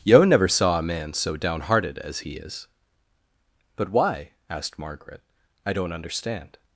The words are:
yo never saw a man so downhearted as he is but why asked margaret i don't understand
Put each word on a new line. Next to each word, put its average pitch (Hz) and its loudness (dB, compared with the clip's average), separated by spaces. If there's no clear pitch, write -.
yo 120 10
never 131 4
saw 87 2
a 80 -4
man 80 -6
so 80 -4
downhearted 87 -2
as - -10
he - -10
is - -14
but 101 -4
why 110 0
asked 76 -8
margaret 76 -14
i 101 -4
don't 90 -4
understand 82 -10